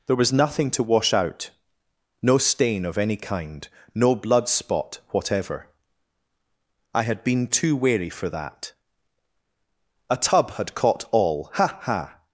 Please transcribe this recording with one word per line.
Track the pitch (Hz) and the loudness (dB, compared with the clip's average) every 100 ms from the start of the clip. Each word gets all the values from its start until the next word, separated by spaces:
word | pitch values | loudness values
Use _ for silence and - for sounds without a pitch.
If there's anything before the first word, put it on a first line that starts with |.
| - | 0
There | |
was | 127 120 | 2 4
nothing | 131 147 - 139 | 4 2 0 -2
to | - | -2
wash | 113 113 - | 2 2 4
out, | 110 85 - - _ _ _ _ _ _ _ | 2 0 -6 -16 _ _ _ _ _ _ _
no | 120 131 | 2 4
stain | - - 123 101 | 2 2 0 0
of | 90 85 | -2 -2
any | 107 104 | -2 -2
kind, | - 95 76 76 - - - | -4 -6 -6 -14 -18 -20 -10
no | 110 123 | 2 2
blood | 117 110 120 120 | 2 2 2 2
spot | - - 85 - - _ | -4 -2 -4 -4 -12 _
whatever. | 101 - 98 95 76 - _ _ _ _ _ _ _ _ _ _ _ _ | -4 0 -4 -2 -10 -12 _ _ _ _ _ _ _ _ _ _ _ _
I | 117 | -2
had | 113 107 | -2 -2
been | 127 123 123 | 0 -2 0
too | - 165 | 0 0
wary | 143 131 113 85 | 2 2 0 -4
for | - 90 | -6 -6
that. | 78 73 _ - _ _ _ _ _ _ _ _ _ _ _ _ _ _ | -6 -8 _ -18 _ _ _ _ _ _ _ _ _ _ _ _ _ _
A | 127 | -2
tub | - 185 131 | 2 2 2
had | - 98 | -6 -8
caught | - 123 - - | 0 0 0 0
all, | 113 90 76 76 | 0 2 -2 -6
ha! | - 190 - | 0 0 -2
ha! | - 101 71 - _ | -4 -4 -4 -16 _